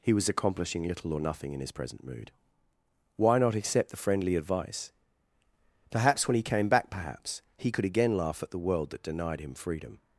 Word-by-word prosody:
He 115 - +4
was 100 -3 +3
accomplishing 90 -4 0
little 85 -1 -4
or 75 - -2
nothing 75 -2 -4
in 70 - -7
his 65 - -6
present - - -9
mood. 65 -1 -12 0.9
Why 115 +2 +7
not 125 -2 +5
accept 105 -1 +1
the - - -12
friendly 95 -3 +1
advice? 90 +3 -3 1.0
Perhaps 140 +5 +5
when 125 - +4
he 115 - +3
came 105 -2 +1
back - - +5
perhaps, - - -7 0.2
he 125 - -1
could - - -1
again 110 +4 +3
laugh 80 -5 -2
at - - -7
the - - -6
world 85 -4 -1
that - - -11
denied 80 -1 -4
him 70 -3 -10
freedom. 80 +4 -7
90 Hz, 195 wpm, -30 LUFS, 80-110 Hz, 1.0 s, Why